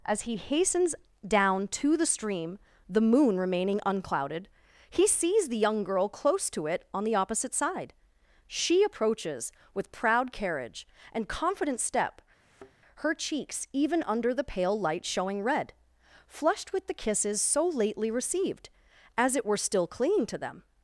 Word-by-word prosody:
As 210 0 0
he 235 -1 -5
hastens 350 - +2 0.3
down 195 -1 +4
to 295 - +2
the 335 0 +2
stream, 195 - -1 0.3
the 220 +4 +3
moon 230 -1 +6
remaining 185 +2 0
unclouded, 185 -3 -2 0.4
he 365 +4 +4
sees 390 0 +4
the 235 - -3
young 215 -1 +2
girl 195 +1 0
close 290 - +1
to 190 -8 -5
it 175 +3 -2
on 195 +2 -3
the 220 0 0
opposite 225 +6 0
side. 305 +5 -2 0.5
She 355 +4 +4
approaches 220 - -2 0.2
with - - -7
proud 245 +2 +2
carriage, 150 - -6 0.3
and 225 -2 -4
confident 335 - -2
step, - - 0 0.7
her 300 +3 0
cheeks 310 -4 -4
even 310 +5 +1
under 235 +1 0
the 285 +2 -2
pale 190 +2 -1
light 165 -2 -2
showing 195 +1 -2
red 270 +7 -1 0.5
flushed 335 +8 -1
with 385 -1 -3
the 375 - -5
kisses 210 - 0
so 300 +4 +4
lately 220 -7 -1
received, 355 - -2 0.5
as 255 +3 +4
it 260 -4 0
were 210 0 0
still 180 -3 +1
clinging 360 - +1
to - - -6
them. - - -10
225 Hz, 155 wpm, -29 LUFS, 195-305 Hz, 0.7 s, moon